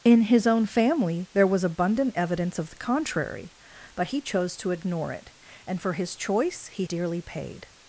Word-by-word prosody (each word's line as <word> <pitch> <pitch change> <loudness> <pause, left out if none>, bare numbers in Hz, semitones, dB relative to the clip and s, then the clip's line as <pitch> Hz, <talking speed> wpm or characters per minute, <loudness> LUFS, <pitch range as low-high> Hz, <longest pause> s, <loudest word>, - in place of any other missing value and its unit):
In 235 -1 +9
his 235 +1 +5
own 225 -1 +5
family 210 - +1
there 200 0 +7
was 190 -1 +2
abundant 185 +9 +1
evidence 175 0 -1
of 160 -2 -5
the - - -16
contrary, 275 +6 -3 0.4
but 180 - -1
he 275 - -2
chose 180 -10 -2
to 185 - -3
ignore 170 -3 -4
it, - - -11 0.4
and 185 0 -4
for 185 +2 -2
his 175 +1 -4
choice 245 - -1
he 190 -2 -5
dearly 170 0 -4
paid. - - -11
185 Hz, 185 wpm, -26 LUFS, 175-230 Hz, 0.4 s, In